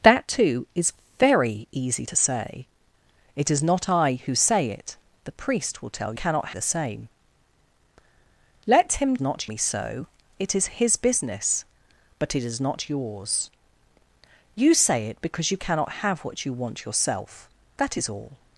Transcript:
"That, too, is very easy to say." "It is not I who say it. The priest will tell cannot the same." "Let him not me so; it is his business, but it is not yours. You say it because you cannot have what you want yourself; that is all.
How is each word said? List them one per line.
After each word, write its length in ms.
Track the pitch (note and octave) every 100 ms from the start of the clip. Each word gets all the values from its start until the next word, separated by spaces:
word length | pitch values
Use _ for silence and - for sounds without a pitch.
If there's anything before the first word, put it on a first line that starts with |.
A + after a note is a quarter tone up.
"That, 240 | A3 A#3+ -
too, 400 | - F#3+ B2 -
is 200 | - E3+ - _ -
very 480 | C4 A#3+ A#2+ G#2+ A2+
easy 340 | C3+ B2+ B2
to 100 | A#2+
say." 520 | - - B2 G#2 - - _ _ _ _ _ _
"It 160 | - C#3+
is 120 | D3
not 260 | D#3+ F3+ -
I 260 | F3 D3 B2+
who 100 | -
say 360 | B2+ - A3 B2
it. 260 | G2 - - _ _
The 80 | -
priest 500 | - - B3+ - -
will 80 | A#2+
tell 220 | - G#2
cannot 340 | A2+ F3 D#3 -
the 80 | F#3
same." 480 | - E3+ C#3 G#2+ A2 _ _ _ _ _ _ _ _ _ _ _ _ _ _ _ -
"Let 280 | C#4 F#4
him 220 | - C#4 C4
not 300 | C3+ -
me 100 | - A2
so; 500 | - G#2 A2+ A2+ - _ _ _
it 160 | F#3+
is 120 | G3 F#3
his 300 | - A#3+ A#3
business, 680 | B3 B3 B2 G2 - - - _ _ _ _ _
but 160 | C#3+
it 80 | C#3+
is 160 | A#2+ A#2
not 300 | C3+ - -
yours. 640 | C#3+ A#2+ G#2 G2+ - - _ _ _ _ _ _ _ _ - _
You 200 | - C#4+
say 320 | E4 - C3 G#2+
it 140 | -
because 300 | D#3+ - D#3+
you 40 | F#3+
cannot 340 | - D#3 - -
have 220 | G#3 E3+
what 200 | - -
you 80 | C#3
want 320 | B2 A#2+ -
yourself; 640 | - G#2+ - G2+ - - - _ _ -
that 200 | C#4 -
is 120 | -
all. 300 | G2+ A#2 C#3 _